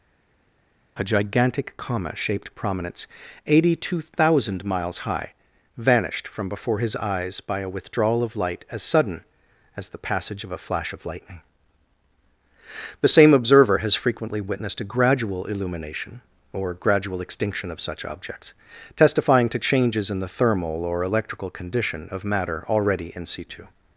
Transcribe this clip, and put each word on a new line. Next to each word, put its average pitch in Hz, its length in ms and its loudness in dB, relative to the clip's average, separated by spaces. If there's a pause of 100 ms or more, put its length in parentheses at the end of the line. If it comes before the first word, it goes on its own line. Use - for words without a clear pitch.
(1000)
A 104 40 -2
gigantic 110 720 0
comma 104 380 -6
shaped - 400 -6
prominence, 92 500 -4 (400)
eighty 160 380 4
two 170 180 -4
thousand 107 640 0
miles 90 340 -2
high, 82 340 -4 (440)
vanished 117 500 2
from 95 220 -6
before 104 300 -2
his 113 160 -2
eyes 95 440 -4
by 98 200 -6
a 95 100 -6
withdrawal 110 540 0
of 113 120 -6
light 90 360 -4
as 117 100 -6
sudden 113 400 0 (540)
as - 140 -8
the - 100 -14
passage 98 440 -4
of 92 80 -10
a 85 60 -6
flash - 360 -6
of - 120 -16
lightning. 85 360 -10 (1600)
The 139 60 4
same 156 280 10
observer 120 440 6
has 104 140 0
frequently 110 480 -4
witnessed 98 400 -6
a 107 40 -4
gradual 117 600 0
illumination 90 760 -6 (300)
or 95 220 -4
gradual 95 480 0
extinction 98 480 -4
of 82 100 -8
such - 240 -6
objects, - 520 -12 (400)
testifying 131 540 6
to 113 100 -4
changes 113 500 0
in 95 100 -2
the 92 80 -4
thermal 87 560 0
or 87 200 -2
electrical 98 480 -4
condition 87 580 -6
of 98 160 -8
matter 90 420 -2
already 98 480 0
in 87 120 -8
situ. - 400 -10 (280)